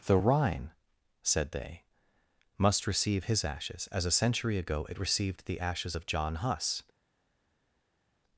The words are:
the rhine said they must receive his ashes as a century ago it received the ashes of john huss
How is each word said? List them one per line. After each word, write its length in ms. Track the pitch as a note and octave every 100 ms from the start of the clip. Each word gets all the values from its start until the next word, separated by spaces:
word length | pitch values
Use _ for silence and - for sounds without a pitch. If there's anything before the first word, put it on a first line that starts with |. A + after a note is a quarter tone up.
the 120 | - F#2+
rhine 560 | G2+ D3 B2+ C#2 D2+ _ _ _ _ _
said 300 | - - D2
they 320 | C#2+ A#1 E2+ _ _ _ _ _ _ _ -
must 300 | G2+ - -
receive 380 | F#2 G#2 G2
his 200 | - A2
ashes 440 | D#2 C#2 - - -
as 180 | G2
a 60 | F2
century 480 | - A#2 A#2+ A#2 G2+
ago 260 | E2+ D2+ D2
it 80 | -
received 480 | F#2+ - G2 F#2 -
the 120 | F2+
ashes 380 | F2 F2 F2+
of 100 | E2
john 300 | - D#2+ D#2
huss 480 | D#2+ B2 G#2 - - - _ _ _ _ _ _ _ _ _ _ _ _ _ _